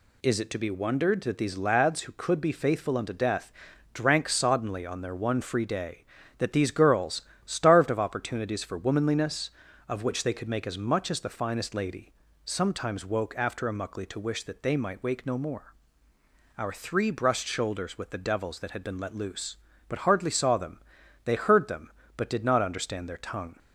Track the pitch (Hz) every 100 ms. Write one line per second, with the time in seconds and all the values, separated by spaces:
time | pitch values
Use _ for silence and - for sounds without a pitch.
0 | _ _ 131 107 110 110 107 92 104 135
1 | 170 208 123 101 104 95 101 117 147 156
2 | - - - 170 156 - 139 160 - 127
3 | 104 90 123 101 - - - - _ -
4 | 123 151 - - 127 131 110 92 87 90
5 | 90 92 113 127 - 123 113 98 85 -
6 | _ - - _ 127 147 143 - 156 110
7 | 90 - - - - - 165 170 139 110
8 | 101 104 - 117 104 104 - 90 110 147
9 | 147 151 151 - - - - - - 113
10 | 117 - 123 - 110 110 101 92 107 170
11 | - 165 - - 117 117 - 104 95 98
12 | - _ _ _ - - 196 - 117 98
13 | 95 110 110 - 123 - 120 104 95 -
14 | 95 107 107 110 - 95 127 147 104 95
15 | 123 127 135 127 151 123 - _ _ _
16 | _ _ _ _ _ - 104 - - 180
17 | 214 143 127 120 - - 110 101 90 -
18 | 92 98 92 107 92 - 92 107 101 92
19 | 95 104 101 - - - _ _ _ 117
20 | - 196 175 - 135 113 82 - - -
21 | - _ - 117 - 214 - 80 82 _
22 | - - 117 117 117 123 98 92 - 92
23 | 87 85 - 104 87 - _